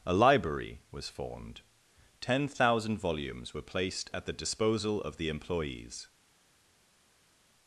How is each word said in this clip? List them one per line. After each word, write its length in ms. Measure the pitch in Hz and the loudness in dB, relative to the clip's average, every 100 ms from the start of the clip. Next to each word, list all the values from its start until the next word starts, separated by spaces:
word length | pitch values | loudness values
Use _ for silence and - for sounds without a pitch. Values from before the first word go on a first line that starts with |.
A 100 | - | 4
library 680 | 92 123 139 85 69 55 57 _ | 6 8 8 4 -2 -4 -10 _
was 180 | 71 - | -10 -10
formed, 520 | - 64 60 57 58 _ _ _ _ _ _ | -8 -8 -8 -12 -16 _ _ _ _ _ _
ten 260 | - 131 143 | 0 0 0
thousand 540 | - 123 113 110 104 | 4 4 6 2 0
volumes 540 | 90 78 67 60 60 | 0 0 -4 -8 -10
were 80 | 76 | -10
placed 480 | - 92 95 - - | -6 -2 -2 -4 -6
at 120 | 92 87 | -6 -6
the 60 | |
disposal 720 | 78 78 - 110 110 104 104 | -6 -6 2 2 2 0 -2
of 160 | 78 - | -4 -4
the 100 | 80 | -4
employees. 800 | 76 - 87 73 60 57 - - _ _ _ _ _ _ _ _ _ _ _ _ _ _ _ | -4 -2 -2 -2 -6 -12 -14 -16 _ _ _ _ _ _ _ _ _ _ _ _ _ _ _